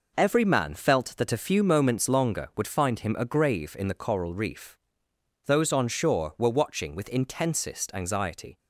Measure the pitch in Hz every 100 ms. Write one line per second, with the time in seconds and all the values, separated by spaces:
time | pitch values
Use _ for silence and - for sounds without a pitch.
0 | _ - 202 240 208 127 76 - - 135
1 | - - 120 113 - 196 196 156 135 113
2 | - 131 127 90 67 - 104 - 143 113
3 | 110 - 120 151 151 98 73 - 98 -
4 | - 101 85 90 104 - - _ _ _
5 | _ _ _ _ - 147 160 139 120 -
6 | 165 101 78 - 120 120 - - 78 78
7 | - 127 131 - 170 156 - - - 95
8 | 90 101 95 - - -